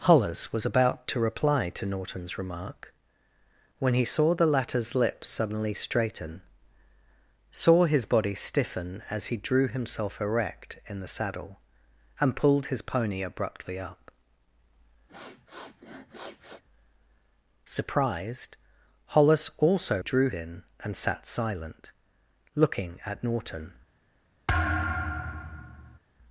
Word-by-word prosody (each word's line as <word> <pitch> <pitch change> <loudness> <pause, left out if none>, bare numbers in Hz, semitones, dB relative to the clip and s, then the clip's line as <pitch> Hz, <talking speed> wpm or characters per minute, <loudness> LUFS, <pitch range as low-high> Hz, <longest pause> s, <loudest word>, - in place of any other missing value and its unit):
Hollis 120 - +5
was 115 -1 -2
about 125 0 +2
to 125 - 0
reply 130 +1 +2
to - - -5
Norton's 95 -2 -5
remark 90 -2 -9 0.9
when 130 -1 +3
he 125 0 +3
saw 155 +6 +4
the 170 -1 +4
latter's 125 -5 +1
lips 125 -2 +1
suddenly 110 -1 -2
straighten; 100 -10 -1 1.1
saw 170 +2 +6
his 145 -8 +2
body 100 0 +2
stiffen 90 +1 -2
as 105 -2 -3
he 120 - -2
drew 130 +5 +2
himself 115 -5 -3
erect 105 -2 -2
in 100 -1 -8
the 95 - -3
saddle - - -5 0.6
and 135 -4 +3
pulled 140 -1 +3
his 130 -5 -2
pony 110 -6 -2
abruptly 90 0 -6
up. 95 -2 -12 3.5
Surprised, 110 +9 -2 0.5
Hollis 155 +1 +6
also 155 - +3
drew 130 +8 +2
in 85 0 -9 0.2
and - - -5
sat - - +1
silent, 100 -9 -3 0.6
looking 90 -2 +1
at 105 +3 -7
Norton. 115 -10 -4
115 Hz, 105 wpm, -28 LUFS, 95-130 Hz, 3.5 s, saw